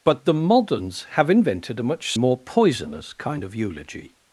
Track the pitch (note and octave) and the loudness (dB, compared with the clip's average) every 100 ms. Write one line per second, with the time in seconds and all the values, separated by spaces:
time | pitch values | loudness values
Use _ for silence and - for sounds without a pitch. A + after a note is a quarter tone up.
0 | - C#3+ - D#3 E3 A#3+ G#3+ A#2+ F#2 - | 2 2 0 0 4 4 2 -4 -4 -10
1 | - - D3 G#3+ E3+ F2+ - A#2 A#2+ E3 | -4 0 4 4 4 -2 -6 -6 -4 -4
2 | - A2+ B2 B2+ - A#3 G#3 B2 D#2 - | -4 0 2 0 0 4 4 2 -8 -12
3 | - - - D3 F#2+ A2 G#2+ D2+ C#2+ - | -16 -10 -8 -8 -8 -6 -6 -6 -14 -16
4 | F2 _ _ | -16 _ _